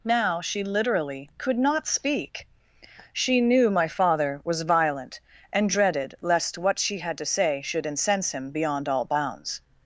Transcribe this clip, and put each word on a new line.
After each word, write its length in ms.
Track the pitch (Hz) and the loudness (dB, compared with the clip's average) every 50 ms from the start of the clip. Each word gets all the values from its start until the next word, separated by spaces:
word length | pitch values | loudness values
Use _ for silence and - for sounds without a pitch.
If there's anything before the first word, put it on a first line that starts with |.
| _ | _
Now 380 | 220 233 240 220 190 170 170 | 2 2 2 2 2 0 -2
she 220 | 170 - - 202 196 | -4 -4 -4 -4 -4
literally 640 | 196 196 208 220 247 226 175 151 143 139 135 139 - _ | 0 0 0 2 2 0 0 0 -2 -6 -10 -12 -16 _
could 220 | - - 262 254 233 | -6 -2 -2 0 2
not 260 | 254 277 302 311 - | 2 2 2 0 -2
speak; 640 | - - - - 277 294 233 139 - - - - _ _ _ _ _ _ _ - - - - - - _ | -2 -4 -2 -2 -2 -2 -2 -4 -6 -12 -16 -16 _ _ _ _ _ _ _ -20 -20 -20 -20 -20 -10 _
she 260 | - - - 254 247 | -4 0 2 2 4
knew 300 | 240 240 247 262 247 214 | 4 4 6 6 6 4
my 180 | 196 180 165 | 4 2 0
father 540 | 160 - - 190 180 160 151 147 139 139 143 - | 0 2 2 4 4 4 2 2 -2 -2 -4 -4
was 200 | 170 170 160 165 | -4 -2 -2 2
violent, 560 | 160 170 165 160 151 143 139 127 123 - - _ _ - - - _ - | 2 4 4 4 2 0 -4 -8 -12 -16 -18 _ _ -20 -20 -18 _ -2
and 160 | 202 208 196 | 0 0 2
dreaded 460 | 196 202 202 190 151 143 135 131 - _ | 2 2 2 2 2 0 -4 -6 -10 _
lest 360 | - 175 170 165 160 - - | 0 2 2 2 2 -2 -6
what 220 | 175 170 196 196 - | 0 0 0 0 2
she 180 | - - 208 | -2 -4 -4
had 220 | 180 160 170 160 - | -4 -6 -6 -6 -6
to 60 | 156 | -4
say 340 | - - 196 185 160 143 139 | -4 0 0 2 0 0 -2
should 240 | 139 - - 165 147 | -6 -4 -4 -4 -4
incense 460 | 151 147 139 - 208 202 196 180 - | -2 -4 -2 0 0 0 0 -2 -4
him 180 | - 131 135 135 | -6 -6 -8 -6
beyond 400 | 143 156 160 151 143 143 143 147 | -4 -2 -2 0 -2 -2 -2 -2
all 160 | 135 131 120 | -2 -2 0
bounds. 560 | - 147 147 147 131 92 71 - - - - _ _ _ _ _ | 0 0 0 0 -2 -6 -8 -10 -12 -12 -12 _ _ _ _ _